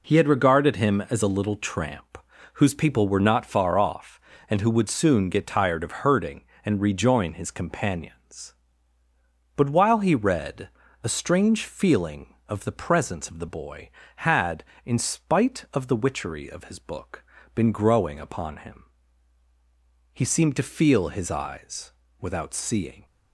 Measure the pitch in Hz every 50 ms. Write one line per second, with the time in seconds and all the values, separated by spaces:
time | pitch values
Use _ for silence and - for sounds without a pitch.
0 | _ - 151 160 165 143 147 123 127 131 131 143 143 139 - 90 113 104 101 101
1 | 95 - 120 107 107 101 95 98 98 104 104 - - - - - 92 98 - -
2 | - _ - - _ _ _ - - - _ - 147 143 - - 160 151 127 117
3 | 104 98 98 95 98 107 110 120 101 - - 107 92 87 85 98 104 85 - -
4 | - - - _ _ _ - - - _ 110 101 98 117 113 117 110 101 - -
5 | - 160 139 107 95 90 87 101 92 - - 107 98 90 85 82 87 82 - -
6 | - 139 139 113 85 76 71 - _ _ _ _ _ 107 104 98 98 104 98 90
7 | 110 123 127 120 92 80 80 85 85 - _ - 87 80 - - - 101 95 85
8 | 73 76 - _ _ _ - - - - _ _ _ _ _ _ _ _ _ _
9 | _ _ _ _ _ _ _ _ _ _ _ - 143 139 143 170 196 220 233 214
10 | 202 185 156 117 104 98 90 80 71 73 - - - - _ _ _ _ _ _
11 | - 120 - - - - 170 185 202 220 226 214 - - - - - 190 139 98
12 | 85 80 73 71 65 _ _ _ _ - - 101 - 107 101 - - - 170 170
13 | 135 - 90 78 - - 85 82 85 80 - 82 71 71 73 80 - - _ -
14 | - - _ - - 165 160 131 92 87 82 76 - _ - - _ 135 120 113
15 | - - - - _ _ 156 180 233 262 - - - _ - 143 127 127 135 110
16 | 113 131 127 - - 87 80 73 71 67 73 80 - - 95 - _ - 78 -
17 | - _ - - _ _ _ - - _ _ - 113 113 98 101 104 110 117 113
18 | 92 76 71 73 73 - - - 85 78 76 - - 117 - - - _ _ _
19 | _ _ _ _ _ _ _ _ _ _ _ _ _ _ _ _ _ _ _ _
20 | _ _ _ - 127 - - - 165 151 131 - - - - - 165 151 135 104
21 | 87 78 - 104 85 - 80 71 71 71 69 - - _ - - - - _ _
22 | _ _ _ _ - 87 92 85 76 73 - - - - 120 104 82 67 - 101
23 | - _ _ _ _ _